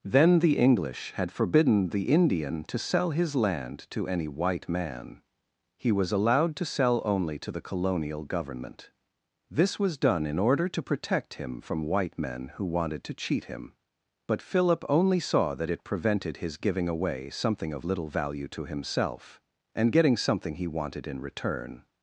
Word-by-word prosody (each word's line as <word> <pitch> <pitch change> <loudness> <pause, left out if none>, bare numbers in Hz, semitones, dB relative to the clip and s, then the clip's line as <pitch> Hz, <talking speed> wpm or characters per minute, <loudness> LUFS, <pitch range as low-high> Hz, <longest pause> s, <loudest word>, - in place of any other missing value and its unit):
Then 155 - +7
the 165 -3 +4
English 105 - +3
had - - -3
forbidden 110 - +4
the 100 +4 -2
Indian 85 - +3
to 120 - -4
sell 180 +5 +1
his 160 -1 0
land 90 - -1
to - - -3
any 90 -4 -2
white 85 +5 -2
man. 80 -8 -5 0.6
He 120 - +1
was 100 -3 +1
allowed 120 +11 +3
to 180 - -2
sell 125 -5 +2
only 95 -7 0
to - - -7
the - - -6
colonial 85 -5 -2
government. 70 -6 -7 0.6
This 175 +8 +2
was 185 -8 0
done 85 -10 +3
in 75 +3 -2
order 135 - +3
to 180 - -4
protect - - -2
him 60 -1 -8
from 80 -1 -4
white 90 0 -1
men 65 -4 -6
who 100 - -4
wanted 85 -4 -2
to - - -7
cheat - - -2
him; - - -11 0.5
but - - -1
Philip 180 -2 +2
only 180 +5 +5
saw - - +2
that 80 0 -4
it 85 - -3
prevented 105 -8 -1
his 80 -4 -6
giving 90 -2 -1
away 80 -6 -3
something 100 - -2
of 75 +1 -8
little 85 -3 -3
value 70 -1 -3
to - - -8
himself, 70 -2 -4 0.3
and 115 +1 +3
getting 155 -6 +6
something 90 -7 -1
he 90 +1 -4
wanted 75 -3 -6
in 65 - -6
return. 65 -2 -6
90 Hz, 175 wpm, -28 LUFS, 75-125 Hz, 0.6 s, Then